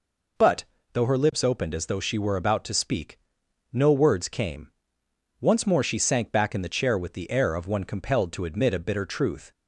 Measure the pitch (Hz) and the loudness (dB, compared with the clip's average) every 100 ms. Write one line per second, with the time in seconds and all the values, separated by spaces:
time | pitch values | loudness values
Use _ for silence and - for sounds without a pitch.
0 | _ _ _ _ 214 87 - _ _ 120 | _ _ _ _ 4 4 -8 _ _ -2
1 | 120 131 151 - 127 127 85 82 - 98 | 0 2 2 2 -2 0 -2 -4 -4 -4
2 | - 107 104 98 104 107 - 104 - 98 | -2 -2 0 0 2 0 0 -6 -2 -4
3 | 73 - _ _ _ _ _ 120 147 139 | -6 -16 _ _ _ _ _ 2 2 4
4 | 151 95 - - 98 71 - _ _ _ | 4 2 -2 -4 -4 -6 -14 _ _ _
5 | _ _ _ _ 135 226 208 170 117 110 | _ _ _ _ 2 2 2 2 0 -2
6 | - 131 107 107 104 101 87 - 135 101 | 0 0 0 0 0 -2 -4 -2 0 0
7 | 87 - 85 127 110 82 85 104 92 101 | -2 -8 -4 0 0 -2 -2 -4 -4 -8
8 | - 131 90 - 87 90 127 92 87 101 | 0 0 0 -4 -4 0 0 0 -2 -4
9 | 98 - 127 73 - _ | -4 -2 -2 -2 -14 _